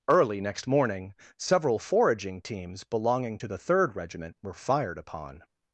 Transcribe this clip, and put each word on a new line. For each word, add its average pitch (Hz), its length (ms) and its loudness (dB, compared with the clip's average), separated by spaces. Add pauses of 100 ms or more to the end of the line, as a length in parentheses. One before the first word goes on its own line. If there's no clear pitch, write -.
Early 127 320 6
next 101 260 -4
morning 107 460 0 (240)
several 156 420 2
foraging 107 640 2
teams 92 420 -10
belonging 117 560 0
to 113 120 -8
the 98 120 -6
Third 175 380 0
Regiment 85 480 -10
were 95 100 -8
fired 120 460 -2
upon. 76 460 -12 (300)